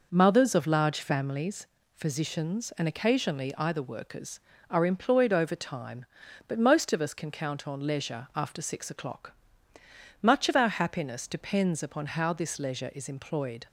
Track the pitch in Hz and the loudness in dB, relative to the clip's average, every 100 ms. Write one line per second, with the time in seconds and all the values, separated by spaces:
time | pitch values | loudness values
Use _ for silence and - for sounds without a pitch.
0 | _ 175 190 220 262 180 147 156 151 147 | _ 6 8 8 6 4 4 4 4 0
1 | - 143 139 139 170 - - _ _ _ | -2 -2 0 -4 -4 -8 -16 _ _ _
2 | 160 131 156 - 156 208 - - 160 - | -4 -2 -4 -4 -4 -4 -6 -2 -4 0
3 | 220 262 - 139 135 - 156 156 127 117 | 2 2 0 -4 -6 -2 -2 -2 -4 -8
4 | - - - - _ _ _ 175 175 185 | -10 -12 -12 -16 _ _ _ 2 2 2
5 | - 254 247 185 165 170 - 131 117 120 | 4 4 6 4 2 -4 -6 -8 -8 -12
6 | - _ - - - 226 240 320 - 185 | -14 _ -20 -20 -6 2 6 6 4 0
7 | 147 - 156 - 151 143 - 139 143 147 | -2 -4 -10 -6 -6 -6 -8 -4 -2 -2
8 | - 117 131 151 147 - - - - 139 | -4 -10 -8 -6 -4 -6 -8 -8 -10 -10
9 | 135 - - _ _ _ _ - - - | -10 -10 -14 _ _ _ _ -20 -20 -20
10 | - _ 208 277 - 269 233 - 170 - | -20 _ 4 4 4 4 2 2 -2 -2
11 | 139 123 - 160 - 202 190 160 143 151 | -6 -8 -8 -10 -2 0 2 0 -4 -8
12 | 147 156 165 170 160 - 139 127 127 143 | -6 -2 -2 -2 -4 -4 -6 -6 -8 -10
13 | 143 135 - 156 131 117 - | -10 -10 -6 -4 -4 -8 -14